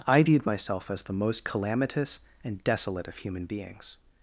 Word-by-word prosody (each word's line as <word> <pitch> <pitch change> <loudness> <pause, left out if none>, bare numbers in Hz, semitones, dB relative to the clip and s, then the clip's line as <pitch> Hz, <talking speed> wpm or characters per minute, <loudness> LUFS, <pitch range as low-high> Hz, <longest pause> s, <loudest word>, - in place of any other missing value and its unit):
I 135 +4 +9
viewed 155 -2 +6
myself 100 -2 -1
as 100 0 -2
the 100 - -8
most 110 +3 0
calamitous 125 +7 0 0.2
and 100 -6 -7
desolate 95 -4 +1
of - - -14
human 90 -4 -7
beings. 100 -3 -9
105 Hz, 170 wpm, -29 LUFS, 95-125 Hz, 0.2 s, I